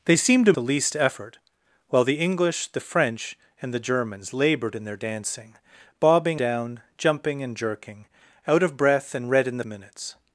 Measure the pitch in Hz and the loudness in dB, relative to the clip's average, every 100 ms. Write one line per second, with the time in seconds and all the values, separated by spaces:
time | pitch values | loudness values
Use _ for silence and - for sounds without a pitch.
0 | - 170 - 254 214 147 120 143 - 151 | 4 2 4 6 6 4 0 -2 -2 0
1 | 131 - 101 - _ _ _ _ _ 127 | 0 0 -18 -20 _ _ _ _ _ 2
2 | 123 147 170 180 175 165 - 131 - 175 | 2 0 -2 0 -2 -2 -8 -8 -4 0
3 | 135 113 - - _ _ 131 120 117 127 | 0 -2 -12 -16 _ _ -6 -6 -2 -2
4 | 113 98 98 127 147 147 117 107 107 101 | -2 -8 -10 0 0 0 -2 -6 -10 -8
5 | 113 110 104 - 110 _ _ - - _ | -6 -6 -8 -10 -16 _ _ -20 -20 _
6 | 156 165 165 156 120 120 120 117 _ _ | 4 4 2 -2 -2 -2 -6 -12 _ _
7 | 160 151 151 143 131 113 113 104 - 104 | 0 0 -4 -6 -8 -6 -6 -6 -12 -20
8 | 104 _ _ _ - 160 180 135 139 139 | -20 _ _ _ 0 2 2 2 4 4
9 | - 135 123 135 127 123 110 104 101 - | 0 -8 2 2 2 -4 -8 -12 -18 -16
10 | - - _ | -16 -16 _